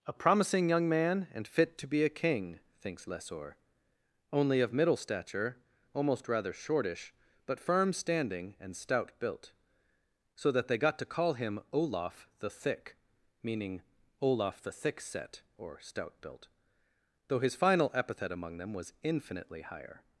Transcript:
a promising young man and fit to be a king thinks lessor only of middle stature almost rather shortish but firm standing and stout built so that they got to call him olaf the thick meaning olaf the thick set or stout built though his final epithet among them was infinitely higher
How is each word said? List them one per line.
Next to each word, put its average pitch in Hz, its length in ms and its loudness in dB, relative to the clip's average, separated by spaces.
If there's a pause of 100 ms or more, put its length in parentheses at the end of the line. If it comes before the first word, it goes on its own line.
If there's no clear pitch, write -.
a - 60 -6
promising 185 540 6
young 170 220 4
man 165 420 2
and 113 160 -8
fit 165 300 2
to - 80 -8
be 147 180 0
a 151 60 2
king 110 480 -2 (220)
thinks 90 260 -8
lessor 80 500 -8 (800)
only 139 260 4
of 113 140 2
middle 151 240 4
stature 104 640 -4 (340)
almost 143 340 0
rather 107 260 0
shortish 113 600 -2 (320)
but - 140 -4
firm 185 340 2
standing 101 680 -2
and 92 160 -10
stout - 440 -2
built - 340 -6 (840)
so - 160 2
that 123 160 2
they 117 120 2
got 151 180 2
to - 80 -6
call 170 280 0
him 113 260 -4 (120)
olaf 107 560 -2 (120)
the 104 100 -4
thick - 460 -4 (480)
meaning 104 400 -4 (360)
olaf 113 440 0
the 98 80 -6
thick - 300 -4
set - 420 -10 (120)
or 78 240 -12
stout - 400 -10
built 65 280 -14 (800)
though 135 100 2
his 123 160 2
final 180 400 4
epithet 110 380 -2
among 85 260 -8
them 95 160 -6
was 90 200 -8 (100)
infinitely 92 580 -4
higher - 420 -14 (160)